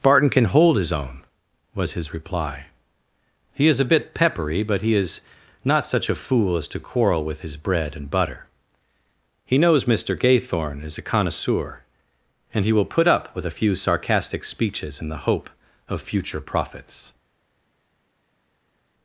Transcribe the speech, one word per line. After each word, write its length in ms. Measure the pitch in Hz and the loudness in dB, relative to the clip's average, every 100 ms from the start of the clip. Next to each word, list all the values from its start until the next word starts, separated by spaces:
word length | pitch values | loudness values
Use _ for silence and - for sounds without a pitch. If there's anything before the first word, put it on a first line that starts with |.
"Barton 300 | - 139 143 | 6 4 4
can 140 | 135 | 2
hold 320 | 107 117 170 120 | 4 6 4 4
his 140 | 82 | 0
own," 320 | 80 65 64 _ _ _ _ _ | -2 -4 -12 _ _ _ _ _
was 180 | 98 85 | -4 -4
his 200 | 90 78 | -4 -6
reply. 520 | 80 - 90 76 69 - _ _ _ _ _ _ _ _ | -8 -6 -4 -4 -8 -16 _ _ _ _ _ _ _ _
"He 140 | - 156 | 2 2
is 120 | 131 | 4
a 140 | 131 | 4
bit 220 | 160 - | 2 2
peppery, 480 | - 165 - 76 82 | 0 0 2 -2 -2
but 180 | 107 98 | 0 0
he 140 | 107 | 2
is 260 | 104 90 - _ - _ _ | 2 0 -6 _ -20 _ _
not 240 | 131 151 - | 0 0 0
such 220 | 120 - | -2 0
a 60 | |
fool 420 | 92 - 127 98 85 | -4 0 0 2 0
as 120 | 78 | -2
to 120 | 87 | -10
quarrel 420 | - 123 107 82 | -6 0 2 2
with 200 | 78 76 | -2 -6
his 160 | 78 73 | -8 -8
bread 380 | 98 90 76 78 | -2 0 -2 -6
and 140 | 71 | -4
butter. 380 | 92 80 67 - _ _ _ _ _ _ _ _ _ | 0 0 -4 -18 _ _ _ _ _ _ _ _ _
He 140 | _ 135 | _ 2
knows 300 | 170 156 123 | 4 4 2
Mister 280 | 110 - 85 | 0 0 0
Gaythorne 680 | 123 123 - 85 78 71 | 4 4 2 -2 -2 -6
is 120 | 76 - | -6 -8
a 60 | |
connoisseur, 840 | - 110 90 - - 101 76 - _ _ _ _ _ _ _ | -2 0 0 -2 -2 -2 -4 -12 _ _ _ _ _ _ _
and 100 | 110 | -2
he 80 | 101 | 2
will 140 | 107 95 | 2 2
put 220 | - 170 | 2 4
up 260 | 123 - 92 | 2 0 -6
with 80 | |
a 120 | 82 - | -6 0
few 200 | 107 92 | 0 2
sarcastic 720 | - 85 - 107 - 80 - | 0 0 2 0 0 -6 -6
speeches 560 | - 110 - 76 - | -2 -4 -2 -8 -8
in 80 | 78 | -8
the 160 | 76 - | -4 0
hope 240 | 92 - _ _ _ - | -2 -4 _ _ _ -8
of 100 | 90 | -8
future 400 | - 101 - 78 | -2 -4 -4 -8
profits. 720 | 71 85 73 71 - - - _ _ _ _ _ _ _ _ _ _ _ _ _ _ _ _ _ _ _ | -4 -4 -4 -10 -16 -18 -18 _ _ _ _ _ _ _ _ _ _ _ _ _ _ _ _ _ _ _